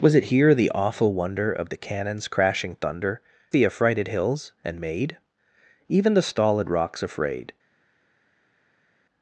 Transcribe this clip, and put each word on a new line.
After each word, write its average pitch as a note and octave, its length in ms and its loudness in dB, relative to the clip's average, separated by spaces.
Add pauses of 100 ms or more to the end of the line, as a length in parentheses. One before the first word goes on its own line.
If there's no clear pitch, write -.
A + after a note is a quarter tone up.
Was D3+ 140 6
it - 180 4
here C#3+ 220 6
the A2+ 160 2
awful G#2 420 0
wonder F#2+ 400 -2
Of E2+ 160 -6
the - 80 -12
cannon's G2+ 500 -6
crashing F#2+ 500 0
thunder F2 440 -4 (320)
The B2+ 120 6
affrighted A2 440 0
hills, G#2+ 420 -4 (140)
and E2+ 160 -8
made F2 360 -6 (680)
Even G3+ 260 2
the F#3+ 100 4
stolid G#2+ 460 0
rocks E2+ 340 -2
afraid C#2+ 500 -6 (1700)